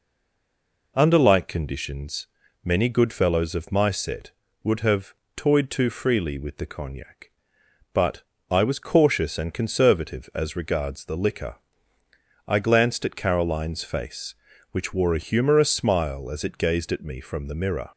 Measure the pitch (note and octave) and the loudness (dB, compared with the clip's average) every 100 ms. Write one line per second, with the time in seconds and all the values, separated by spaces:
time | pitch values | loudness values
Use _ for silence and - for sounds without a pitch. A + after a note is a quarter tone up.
0 | _ _ _ _ _ _ _ _ _ C3 | _ _ _ _ _ _ _ _ _ 2
1 | D#3 E3 A#2+ F#2+ - F2+ D2 C#2 - C#2 | 4 6 6 6 2 -4 -4 -6 -6 -8
2 | C#2+ - - _ _ _ F2 F2+ A#2+ A#2+ | -8 -12 -14 _ _ _ 0 2 2 4
3 | A#2 - F2+ E2+ E2 E2+ - G2 G#2 F#2+ | 2 4 2 2 0 -4 -2 0 0 -2
4 | - B1+ - _ _ _ G#2 G#2+ A2+ G2+ | -6 -8 -12 _ _ _ -4 0 2 0
5 | - _ _ - D3 D3 C#3 - B2 - | -2 _ _ -4 2 2 2 -2 -2 0
6 | C3 A#2 E2 C#2+ D2 - D2+ - C#2 C2 | 0 0 0 -4 -8 -8 -10 -8 -10 -10
7 | - _ - _ _ _ _ _ _ G2+ | -14 _ -20 _ _ _ _ _ _ 0
8 | F2 - _ _ _ F#2 A2 C#3 - E3 | 0 -2 _ _ _ 2 2 -2 2 4
9 | D3 - D#2 - E2 - A2+ - B2+ F2 | 4 2 -4 -4 -6 -4 -6 2 4 4
10 | D#2+ - - - D#2 F2+ D#2+ E2 C#2+ C#2 | -2 -10 -10 -6 -6 -6 -4 -2 -2 -8
11 | - D#2+ G2+ - A#1+ - _ _ _ _ | -10 -2 -2 -4 -12 -12 _ _ _ _
12 | _ _ _ _ - G#2 A2+ A2+ A#2+ - | _ _ _ _ -2 0 4 4 4 -2
13 | - - G2 F2+ E2+ D#2+ D#2+ D#2+ - D2 | -6 -4 0 0 0 -2 -4 -6 -6 -6
14 | B1 - - - _ - _ F#2+ - F#2+ | -6 -12 -16 -16 _ -20 _ -6 -4 0
15 | F2+ D#2+ - A2+ C3+ D3+ D3 - A2+ F2+ | 0 0 0 0 4 4 4 0 2 2
16 | D#2 C#2 B1+ D2+ F#2+ _ E2+ E2+ D#2+ - | 0 -6 -8 -6 -6 _ 0 0 -2 -6
17 | D2+ C2 - D2+ C#2+ D#2 F#2+ D#2 - | -6 -12 -8 -8 -6 -4 -4 -4 -8